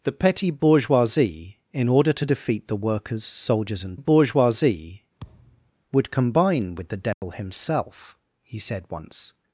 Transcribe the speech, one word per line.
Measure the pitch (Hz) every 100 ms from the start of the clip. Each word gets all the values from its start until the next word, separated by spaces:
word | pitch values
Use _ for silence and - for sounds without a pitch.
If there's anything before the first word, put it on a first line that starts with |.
"The | -
petty | - 185 185 185
bourgeoisie, | 143 156 156 123 131 117 160 110 80 87 - _
in | 143 120
order | 127 147
to | 147
defeat | 139 139 - 107 -
the |
workers, | 107 110 107 - 113
soldiers | - - - 110 110 98
and | 92
bourgeoisie, | 92 139 156 147 143 123 110 147 85 80 95 _ _ - - _ _ _ _ _
would | 135 -
combine | - 123 120 190 156 92
with | 87 87
the | 98
devil | 110 104 92
himself!" | - 98 - - 151 113 - - _ _ _
he | _ 110
said | - 101 90
once. | 82 80 - - _ _